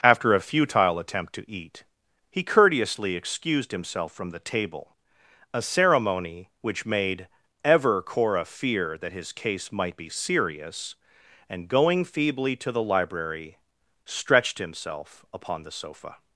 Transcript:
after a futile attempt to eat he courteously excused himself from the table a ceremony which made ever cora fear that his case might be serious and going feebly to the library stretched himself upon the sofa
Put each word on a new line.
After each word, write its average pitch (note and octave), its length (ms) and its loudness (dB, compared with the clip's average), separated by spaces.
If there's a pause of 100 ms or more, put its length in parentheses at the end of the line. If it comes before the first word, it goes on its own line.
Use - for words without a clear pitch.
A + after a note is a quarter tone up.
after A#2+ 300 8
a F#2+ 60 6
futile F#2+ 600 2
attempt E2+ 360 -6
to A2 160 -14
eat F2 340 -14 (460)
he F#3 120 -4
courteously A#2+ 720 4
excused C#3+ 560 -4
himself F2 420 -6
from F2+ 160 -8
the E2+ 100 -10
table G2+ 560 -6 (580)
a A#2+ 80 -2
ceremony F#2+ 880 2 (120)
which A2+ 240 -4
made F#2+ 420 -2 (360)
ever C3+ 380 4
cora G#2 440 0
fear F#2 520 -4
that F2 140 -8
his F2+ 200 -12
case - 400 -6
might F#2 260 -4
be E2 140 -16
serious E2 880 -6 (540)
and F2+ 200 -10
going E3+ 360 4
feebly C3+ 520 -2
to B2+ 140 -6
the A#2 120 0
library E2+ 760 -2 (480)
stretched - 540 2
himself D#2+ 760 -10
upon E2+ 300 -8
the D2+ 80 -14
sofa - 460 -14 (180)